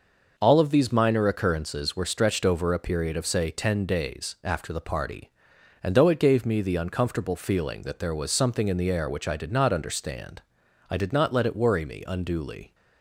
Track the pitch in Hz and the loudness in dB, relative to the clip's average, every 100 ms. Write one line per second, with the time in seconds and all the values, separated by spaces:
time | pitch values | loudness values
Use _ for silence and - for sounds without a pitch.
0 | _ _ _ _ 107 151 147 147 123 117 | _ _ _ _ 6 6 6 4 4 4
1 | 113 113 104 98 92 80 87 73 73 - | 4 4 2 2 0 0 -4 -6 -6 -4
2 | 90 - 110 - 98 85 85 87 - 87 | -6 0 0 2 0 2 0 -2 -2 -2
3 | 82 78 - 95 82 - 110 104 92 90 | -2 -4 -2 -2 -2 -2 -2 -2 0 -2
4 | 67 - - - - 82 - 80 - 80 | -2 -8 -12 -8 -4 -4 -4 -8 -4 -4
5 | 67 - - _ _ _ _ _ 92 95 | -4 -8 -16 _ _ _ _ _ 2 6
6 | 170 160 147 131 117 110 95 87 85 - | 6 6 4 4 2 0 0 0 -2 -2
7 | 123 - 92 87 - 95 71 53 60 - | -2 -2 -4 -4 0 0 0 -6 -10 -6
8 | 87 78 71 - 131 120 101 90 90 90 | -4 -4 -2 0 0 0 0 0 0 0
9 | 73 71 - 76 80 123 131 87 - - | -2 -4 -4 -6 -4 0 2 0 -4 -8
10 | - 64 50 - _ _ _ _ _ 90 | -8 -10 -12 -18 _ _ _ _ _ -4
11 | 95 143 151 123 113 101 117 90 76 52 | 0 0 0 0 0 0 2 2 -2 -10
12 | - 92 87 85 67 50 - _ _ _ | -6 -6 -2 -4 -4 -12 -16 _ _ _